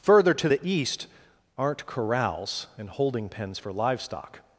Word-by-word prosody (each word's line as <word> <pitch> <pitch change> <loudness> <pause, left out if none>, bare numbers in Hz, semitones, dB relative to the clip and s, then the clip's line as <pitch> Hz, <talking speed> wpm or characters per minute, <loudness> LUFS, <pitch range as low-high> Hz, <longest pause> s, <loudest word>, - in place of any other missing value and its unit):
Further 195 -3 +9
to 160 - +1
the 140 +3 +3
east 175 -9 0 0.5
aren't 140 +2 -2
corrals 115 -4 -1
and 105 -2 -10
holding 120 -3 -1
pens 100 -1 -8
for 100 +2 -7
livestock. 115 +5 -3
125 Hz, 145 wpm, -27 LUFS, 105-145 Hz, 0.5 s, Further